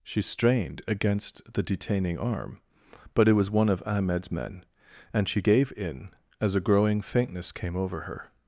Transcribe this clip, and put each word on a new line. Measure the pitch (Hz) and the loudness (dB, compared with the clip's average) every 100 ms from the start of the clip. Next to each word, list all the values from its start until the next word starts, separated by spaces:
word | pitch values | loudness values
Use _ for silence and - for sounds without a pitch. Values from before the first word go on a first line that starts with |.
She | - 110 | -4 -4
strained | - - 117 127 78 76 - | -2 2 2 2 -2 -8 -6
against | 101 104 101 - - - | -2 0 -2 -4 -12 -6
the | - | -4
detaining | 92 95 - 98 90 85 | -2 -4 -2 -2 -2 -2
arm, | 117 98 52 - _ _ _ - - | -4 -4 -8 -12 _ _ _ -20 -2
but | - 110 | 4 6
it | |
was | 107 98 | 6 4
one | 107 107 | 4 4
of | 95 | 2
Ahmed's | - 101 95 87 - | 0 0 0 -2 -2
men, | 78 57 90 - _ _ - - | -6 -6 -10 -20 _ _ -20 -4
and | 110 98 | -2 0
she | 104 | 0
gave | 95 117 135 | 4 4 2
in | - 92 65 95 _ _ _ | -4 -8 -8 -14 _ _ _
as | 104 | 0
a | 95 | 0
growing | 90 101 107 104 | 4 4 4 0
faintness | - 123 123 90 - | 0 -2 -2 -6 -8
came | - 87 | -6 -4
over | 90 95 85 | -2 -4 -6
her. | - - - _ | -8 -12 -14 _